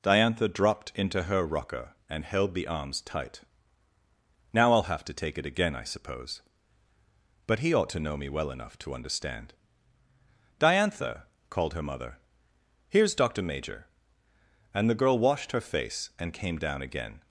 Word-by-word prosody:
Diantha 110 +2 +6
dropped 105 +1 +2
into 95 -1 0
her 95 0 +1
rocker 80 - -5 0.2
and 80 +1 -6
held 95 -2 0
the 90 - -2
arms 75 -5 -4
tight. - - -7 1.1
"Now 120 +1 +7
I'll 110 -3 +5
have - - -3
to - - -8
take - - -5
it - - -5
again 85 -5 0
I - - -8
suppose. - - -8 1.0
But 110 -1 +2
he 165 +4 +2
ought - - +4
to 90 - -4
know 75 -1 -3
me 70 -1 -7
well 75 +1 -3
enough 65 -1 -12
to 70 - -8
understand." 60 - -5 1.1
"Diantha!" 200 +7 +4 0.3
called - - -1
her 80 - -5
mother, 65 -4 -8 0.7
"Here's 210 0 +6
Doctor 115 - +2
Major;" 70 -6 -7 0.9
and 100 +3 +3
the 115 -2 +2
girl 130 -2 +5
washed 140 +4 +3
her - - 0
face - - -3
and 85 -1 -6
came 90 -5 -4
down 70 -3 -3
again. 65 -1 -7
95 Hz, 160 wpm, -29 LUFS, 75-115 Hz, 1.1 s, Now